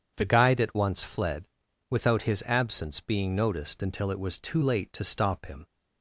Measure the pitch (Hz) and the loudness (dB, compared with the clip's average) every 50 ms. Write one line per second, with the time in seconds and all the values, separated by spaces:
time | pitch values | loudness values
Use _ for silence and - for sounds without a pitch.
0 | _ _ _ - - 98 127 117 120 127 131 120 117 104 - 104 101 98 90 - | _ _ _ -4 0 4 6 6 6 6 4 2 0 0 2 0 0 0 0 -2
1 | - - - - 101 82 73 80 92 _ _ _ _ _ _ _ _ _ 127 120 | -4 -6 -4 -2 -2 -2 -2 -4 -8 _ _ _ _ _ _ _ _ _ -4 0
2 | - 123 117 104 - 113 107 98 - - 120 123 127 110 - - - 78 - - | 2 2 2 2 2 0 0 0 0 0 0 0 0 0 -2 -4 -2 -4 -6 -8
3 | _ - 110 101 98 92 92 98 113 113 90 82 76 - - - 98 95 - - | _ -2 -2 0 0 0 0 0 0 0 0 -2 -6 -6 -4 -4 -4 -4 -2 -2
4 | 101 98 95 98 95 92 - - - - - 165 143 131 123 101 92 - - - | -2 -2 -2 -2 -2 -4 -4 -4 -4 -2 0 0 2 2 0 0 -2 -6 -6 -2
5 | 104 - - - 110 98 92 - - - 76 71 80 _ _ _ _ _ _ _ | 0 0 2 2 0 0 0 -2 -8 -14 -14 -14 -16 _ _ _ _ _ _ _